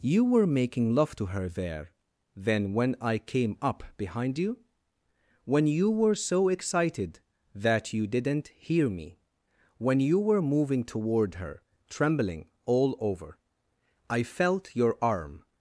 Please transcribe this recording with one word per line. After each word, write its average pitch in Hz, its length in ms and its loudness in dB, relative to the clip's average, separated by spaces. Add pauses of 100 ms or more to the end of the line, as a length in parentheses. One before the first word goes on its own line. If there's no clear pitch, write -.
"You 190 240 2
were 233 220 4
making 123 480 2
love 151 220 2
to 104 100 -4
her 92 220 -4
there, 82 420 -8 (440)
then, 101 380 0
when 120 280 0
I 113 180 0
came 117 420 -2
up 131 220 -2 (140)
behind 120 400 -4
you? 208 220 -4 (880)
When 151 220 2
you 165 220 2
were 220 260 2
so 185 340 0
excited 170 720 -2 (360)
that 110 380 0
you 107 140 0
didn't 127 420 -2
hear 160 400 0
me? 87 280 -8 (640)
when 131 200 2
you 147 200 2
were 208 220 2
moving 139 420 0
toward 110 520 0
her 85 260 -10 (280)
trembling 120 600 -2 (160)
all 127 340 2
over? 90 380 -6 (720)
I 120 140 0
felt 180 520 -2
your 117 260 2
arm!" 82 440 -4 (160)